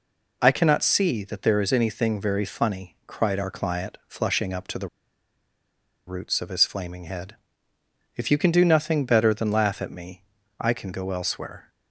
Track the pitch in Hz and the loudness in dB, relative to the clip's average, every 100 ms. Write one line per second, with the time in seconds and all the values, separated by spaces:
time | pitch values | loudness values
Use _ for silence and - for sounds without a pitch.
0 | _ _ _ _ 131 - 160 147 - - | _ _ _ _ 4 6 4 4 0 0
1 | 190 113 101 101 113 104 98 127 117 - | 0 0 -4 0 2 4 4 2 2 2
2 | 113 107 104 98 101 - 113 95 90 _ | 0 2 0 0 -2 0 0 0 -10 _
3 | - - 107 98 95 - 92 87 95 - | -20 -2 0 0 -4 -4 -2 -2 -4 -10
4 | _ - 104 - 95 92 - - 95 _ | _ -4 -2 -2 -2 -6 -6 -8 -8 _
5 | _ _ _ _ _ _ _ _ _ _ | _ _ _ _ _ _ _ _ _ _
6 | - 92 92 - 92 92 - 101 87 90 | -10 -8 -4 -6 -4 -2 -2 -2 -6 -10
7 | 85 92 98 - _ _ _ _ _ _ | -8 -8 -8 -16 _ _ _ _ _ _
8 | _ - - 147 175 170 175 160 - 156 | _ -8 -2 2 4 4 4 4 2 -2
9 | 127 113 110 107 110 107 107 98 87 87 | 4 4 4 2 0 2 0 -2 -8 -8
10 | 87 92 _ _ _ _ 113 120 95 95 | -12 -14 _ _ _ _ -2 -2 -6 -6
11 | 95 92 90 - 76 - - _ _ | -4 -4 -4 -6 -10 -12 -20 _ _